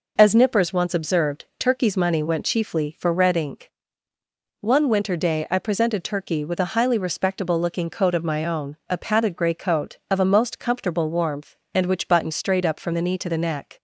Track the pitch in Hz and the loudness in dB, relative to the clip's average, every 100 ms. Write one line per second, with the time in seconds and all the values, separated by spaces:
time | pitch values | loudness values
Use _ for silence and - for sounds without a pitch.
0 | _ - 208 220 254 220 175 180 175 170 | _ 4 6 6 4 2 0 0 -2 -2
1 | 160 180 151 147 - _ 247 254 226 185 | 0 0 0 -4 -14 _ -2 2 0 2
2 | 175 165 151 160 - 226 214 165 151 - | 0 0 0 -2 -2 -4 -2 -2 -4 -2
3 | 175 170 185 170 147 - - _ _ _ | -2 2 2 2 -4 -8 -20 _ _ _
4 | _ _ _ _ _ _ 202 277 294 208 | _ _ _ _ _ _ 0 2 2 0
5 | 202 170 175 156 - 185 - 196 233 202 | 0 -2 0 0 -2 -2 -2 0 0 -2
6 | - 202 - 156 151 175 180 226 254 226 | -4 -8 -4 -4 -2 -2 -2 0 0 0
7 | 185 - 185 - 175 170 175 180 170 - | -2 -2 -2 -2 -2 0 0 -2 -6 0
8 | 185 175 165 151 165 160 143 147 _ 185 | 0 2 -2 -2 -2 -4 -6 -10 _ -6
9 | - 214 226 175 170 165 - 160 - - | -2 0 0 0 -2 -2 0 -2 -2 -14
10 | _ 190 190 202 240 - 233 262 185 165 | _ 0 4 4 2 -6 -4 -2 -2 -2
11 | 156 170 165 143 - _ _ 185 180 185 | -2 0 -2 -4 -10 _ _ -2 0 -2
12 | - 170 165 - - 185 175 156 - 170 | 2 0 2 -6 -2 0 0 -4 -4 -2
13 | 175 185 180 165 165 147 - - | -2 -4 -4 -2 -2 -4 -10 -20